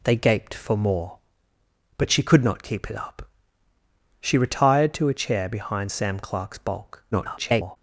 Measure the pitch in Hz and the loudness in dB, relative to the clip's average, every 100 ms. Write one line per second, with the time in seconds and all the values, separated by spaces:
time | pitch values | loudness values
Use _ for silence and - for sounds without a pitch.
0 | - 120 120 107 - - - 107 104 92 | 2 2 4 2 -2 -16 -4 0 2 0
1 | 85 - _ _ _ _ _ _ _ - | -4 -14 _ _ _ _ _ _ _ -4
2 | - - - 160 120 - - 104 - - | 0 0 6 6 6 -4 -8 -10 -8 -12
3 | - - - _ _ _ _ _ _ _ | -12 -14 -20 _ _ _ _ _ _ _
4 | _ _ - 135 127 - 135 139 151 - | _ _ -2 0 0 4 6 6 2 2
5 | 147 135 - 107 92 104 - 101 101 - | -2 -2 -2 -2 -2 -6 -4 -4 -4 -4
6 | 104 95 - 98 95 - - 95 - - | -4 -4 -4 -6 -6 -8 -6 -6 -10 -20
7 | _ 101 - - - 117 87 - | _ -4 -4 -10 0 0 0 -12